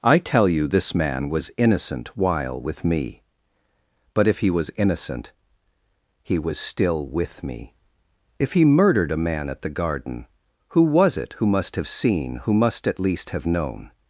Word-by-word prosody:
I 155 - +7
tell 120 - +3
you 80 -3 +1
this 95 +1 0
man 70 -4 -1
was 80 0 -3
innocent 105 - 0
while 75 -10 -1
with - - -8
me. 80 -6 -2 0.9
But 105 0 +4
if 110 - +2
he 100 - +2
was 85 -3 -1
innocent, 90 - -2 0.9
he - - -1
was - - -4
still 80 -5 -1
with 80 +6 -5
me. - - -10 0.6
If 140 - -2
he 170 -3 +6
murdered 170 +6 +5
a 80 - -1
man 80 -4 -3
at 65 - -10
the - - -5
garden, 70 -6 -5 0.4
who 165 - +5
was 165 +4 +4
it - - -8
who 110 - -1
must 100 -3 0
have - - -3
seen 60 -1 -1
who 105 - +1
must 115 +1 +1
at - - -1
least 95 -3 -2
have - - -6
known? 85 -5 -3
85 Hz, 175 wpm, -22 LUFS, 75-110 Hz, 0.9 s, I